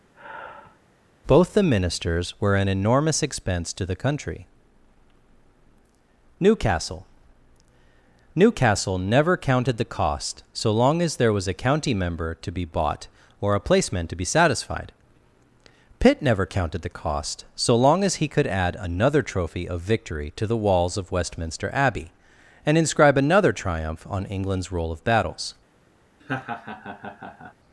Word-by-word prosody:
Both 180 - +6
the 215 -2 +4
ministers 90 - -1
were 100 -3 +2
an 100 0 +2
enormous 130 +11 +2
expense 90 - -4
to 100 - -6
the 95 0 -5
country. 130 -6 -5 1.9
Newcastle 210 +4 +1 1.3
Newcastle 125 - +3
never 145 - +3
counted 130 -5 0
the 120 - -2
cost - - -4
so 115 - -1
long 130 +10 +3
as 165 -5 0
there 115 -3 +3
was 100 -2 -2
a 95 - -2
county 140 - 0
member 85 -3 -4
to - - -7
be 90 - -6
bought 80 - -4 0.3
or 100 0 +1
a - - 0
placeman 105 - +1
to - - -9
be 90 +1 -6
satisfied. - - +1 1.1
Pitt 265 +4 +5
never 110 -8 +2
counted 90 -6 -5
the - - -7
cost - - -6
so 120 - +3
long 145 +11 +5
as 190 - +2
he 155 - -1
could 145 0 +1
add 90 -7 -2
another 125 - +1
trophy 85 -1 -5
of 90 -1 -7
victory 85 -8 -4
to 110 - -4
the 115 +2 -1
walls 90 -4 +1
of 95 -2 -7
Westminster 85 -2 -5
Abbey - - 0 0.6
and 150 +2 +5
inscribe 150 -3 +5
another 170 +10 +5
triumph 80 -4 -6
on 100 -1 -5
England's 95 -1 -5
roll 80 -2 -4
of 80 0 -12
battles. 115 -3 0
100 Hz, 135 wpm, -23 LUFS, 90-140 Hz, 1.9 s, Both